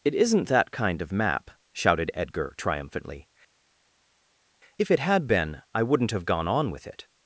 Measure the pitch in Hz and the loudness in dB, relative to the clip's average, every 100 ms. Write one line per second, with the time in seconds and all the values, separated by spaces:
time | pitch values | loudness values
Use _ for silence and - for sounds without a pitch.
0 | 147 143 233 220 - 127 - - 104 82 | 0 2 4 4 4 2 2 -2 -2 -2
1 | 78 98 107 71 - _ _ - 101 80 | -2 0 0 -2 -6 _ _ 0 2 2
2 | 82 - 85 87 69 - 87 76 71 - | 0 -4 -6 -4 -6 -4 -4 -4 -6 -10
3 | 69 71 - _ _ _ _ _ _ _ | -10 -16 -18 _ _ _ _ _ _ _
4 | _ _ _ _ _ _ _ - 208 160 | _ _ _ _ _ _ _ -6 2 2
5 | 156 196 135 101 78 76 _ 110 120 139 | 2 0 2 0 0 -8 _ -2 2 2
6 | 117 104 87 85 82 127 135 71 - - | 2 -2 -2 -2 0 0 -2 -6 -12 -18
7 | - _ | -20 _